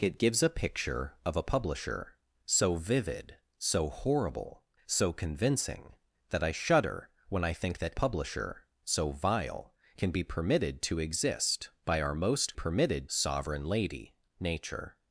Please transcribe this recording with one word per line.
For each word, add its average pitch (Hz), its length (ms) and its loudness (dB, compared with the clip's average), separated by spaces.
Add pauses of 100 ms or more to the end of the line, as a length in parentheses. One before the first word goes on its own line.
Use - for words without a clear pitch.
"It 95 160 0
gives 117 240 4
a 165 80 6
picture 67 640 -2 (100)
of 85 140 0
a 82 60 0
publisher, - 720 -2 (260)
so 90 320 4
vivid, 104 640 -2 (220)
so 80 280 2
horrible, 90 760 -2 (240)
so 90 260 2
convincing, 98 800 -2 (380)
that - 100 0
I 82 100 2
shudder 113 600 2 (180)
when 90 140 0
I 85 100 0
think - 280 -2
that - 180 -4
publisher - 720 -2 (180)
so 76 280 0
vile 92 640 -2 (200)
can 95 140 0
be 85 140 2
permitted 82 580 0
to 82 160 0
exist - 720 -2 (160)
by 82 160 2
our 73 140 0
most 104 400 0
permitted 82 580 0
sovereign 71 560 -2
lady, 90 520 -2 (240)
Nature. - 560 -4 (140)